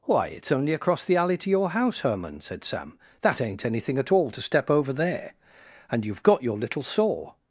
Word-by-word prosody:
"Why, - - +2
it's - - -11
only 145 +4 +2
across 170 +2 0
the 180 - +4
alley 175 +1 +3
to 195 - -5
your 195 -1 +3
house, 230 +3 0
Herman!" 85 -8 -3
said - - -10
Sam. - - -7 0.2
"That - - +3
ain't 100 -2 -4
anything 120 +3 -2
at 135 - -2
all 180 -9 +5
to - - -9
step 150 -1 +1
over 145 -2 +3
there, 160 +7 -2 0.6
and 115 -2 -1
you've 105 - -7
got 205 -1 +6
your 115 -4 -2
little 120 +7 -4
saw." 215 - 0
150 Hz, 215 wpm, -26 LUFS, 115-180 Hz, 0.6 s, got